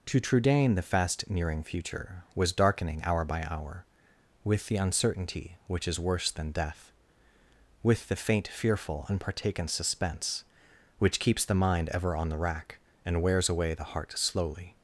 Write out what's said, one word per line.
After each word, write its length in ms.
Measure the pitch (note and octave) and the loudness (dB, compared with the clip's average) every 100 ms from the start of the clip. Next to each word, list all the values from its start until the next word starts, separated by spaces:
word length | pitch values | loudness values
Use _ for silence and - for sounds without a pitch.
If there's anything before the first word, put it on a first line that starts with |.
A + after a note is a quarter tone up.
| - | 2
To 120 | C3 | 0
Trudaine 560 | - B2+ C3 C#3+ C3+ | 4 4 6 6 6
the 60 | F#2+ | 4
fast 480 | - F#2+ F2+ - - | 2 2 2 -2 -2
nearing 340 | F#2 E2 D#2 | -2 0 -2
future 640 | D#2 F2+ - - - F#2 - | -4 -6 -6 -8 -10 -14 -8
was 160 | - F2+ | 0 0
darkening 500 | - G2 - E2+ D#2+ | 6 4 4 -4 -2
hour 200 | D#2+ E2+ | 0 0
by 200 | D#2 D#2+ | 0 -4
hour, 420 | D#2+ D#2+ D2 F2+ - _ _ _ _ _ | -4 -6 -8 -12 -16 _ _ _ _ _
with 240 | G#2 G#2 - | 0 0 0
the 80 | |
uncertainty 840 | G#2 F#2+ - A#2 F#2 F2+ E2 E2 E2+ - | 0 2 2 2 0 -6 -8 -10 -18 -4
which 180 | F2+ - | -2 -2
is 140 | E2 | -2
worse 320 | F2 F2 - | 0 0 -2
than 200 | - D#2 | -4 -4
death; 400 | D#2+ D2+ - - _ _ _ _ _ _ _ _ _ | -2 -4 -6 -20 _ _ _ _ _ _ _ _ _
with 260 | A2+ A#2 - | 2 2 0
the 80 | F#2+ | -4
faint, 320 | - G#2+ - | 2 0 0
fearful, 580 | - A2+ G#2 - D2 - | -2 0 0 -2 -6 -2
unpartaken 600 | G2 - - G#2+ - E2 | -2 -2 -4 -4 -2 -4
suspense, 760 | - - - F2+ D2 - - - _ _ - _ _ | -4 -4 -2 -4 -4 -6 -8 -12 _ _ -20 _ _
which 220 | F#2+ - | 2 4
keeps 260 | - A2+ - | 2 2 2
the 80 | |
mind 360 | F#2+ F#2+ F2 D#2+ | 2 4 2 0
ever 260 | F2 F2+ D#2 | -2 -2 -2
on 140 | E2 | -2
the 80 | D#2 | -2
rack, 420 | E2+ D#2 - - _ _ F2 | -2 -4 -10 -20 _ _ -2
and 160 | E2+ | 2
wears 260 | F2+ F#2 F2+ | 4 2 2
away 260 | E2+ E2 | 0 0
the 100 | D#2+ | -2
heart 340 | D#2+ D#2+ - - | -6 -8 -8 -4
slowly. 580 | - - E2 D#2 E2+ - | -2 0 -2 -4 -14 -18